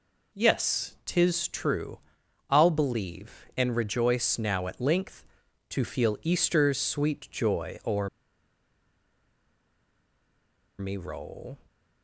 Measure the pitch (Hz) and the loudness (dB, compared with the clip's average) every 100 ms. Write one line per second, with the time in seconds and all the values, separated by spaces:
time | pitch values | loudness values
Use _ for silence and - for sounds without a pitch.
0 | _ _ _ 190 226 - - - - - | _ _ _ 2 2 2 -2 -4 -8 -14
1 | - 175 180 170 - - 151 92 - - | -2 2 2 0 -6 -4 -2 -2 -4 -12
2 | _ _ _ _ _ 143 175 156 143 113 | _ _ _ _ _ 6 6 4 0 0
3 | 95 87 - - - - 123 120 104 123 | -4 -8 -14 -18 -10 -2 0 0 0 0
4 | 120 123 - - 107 95 90 - 127 180 | 2 2 -2 -2 0 0 -2 -2 0 0
5 | 190 - - _ _ _ _ - 120 - | -2 -14 -20 _ _ _ _ -2 -2 2
6 | 113 107 160 175 - 160 143 135 - - | 0 2 -2 0 2 4 2 2 -4 0
7 | 151 143 - - 113 90 82 92 - 101 | 0 -2 -10 0 2 2 -2 -6 -2 0
8 | 98 _ _ _ _ _ _ _ _ _ | -2 _ _ _ _ _ _ _ _ _
9 | _ _ _ _ _ _ _ _ _ _ | _ _ _ _ _ _ _ _ _ _
10 | _ _ _ _ _ _ _ - 95 98 | _ _ _ _ _ _ _ -8 -4 -4
11 | 85 76 78 - 120 143 _ _ _ _ | -6 -8 -8 -10 -12 -14 _ _ _ _